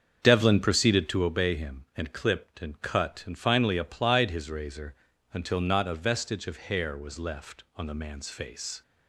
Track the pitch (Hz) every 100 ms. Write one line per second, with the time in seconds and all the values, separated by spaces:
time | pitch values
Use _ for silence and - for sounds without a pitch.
0 | _ _ 120 120 110 98 104 95 120 98
1 | 80 95 87 82 90 80 76 65 - -
2 | 80 - 117 92 - - 80 73 - 98
3 | 80 - - 82 117 120 113 90 80 -
4 | 117 123 117 85 73 78 76 73 73 -
5 | _ _ _ 92 87 92 90 98 92 82
6 | 104 117 - 101 - 85 - 98 80 71
7 | 73 76 82 71 - - _ - 78 76
8 | 78 73 - - 65 67 - - _ _